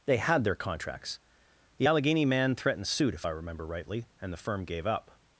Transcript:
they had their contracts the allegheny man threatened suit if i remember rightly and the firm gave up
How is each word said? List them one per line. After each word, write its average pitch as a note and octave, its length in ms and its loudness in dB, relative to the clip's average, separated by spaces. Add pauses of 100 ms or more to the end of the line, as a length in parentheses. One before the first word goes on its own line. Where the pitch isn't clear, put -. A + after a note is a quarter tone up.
they C3 120 4
had C#3+ 260 2
their G2 120 2
contracts - 640 -8 (580)
the C3 100 2
allegheny D#3 400 4
man C3 300 4
threatened G2+ 320 -2
suit A#2+ 280 2
if E2 120 -6
i E2+ 60 0
remember D#2+ 360 -8
rightly F2 400 -6 (140)
and F#2 120 -6
the E2+ 60 -8
firm G2 260 -4
gave E2+ 220 -4
up G#2+ 240 -2 (300)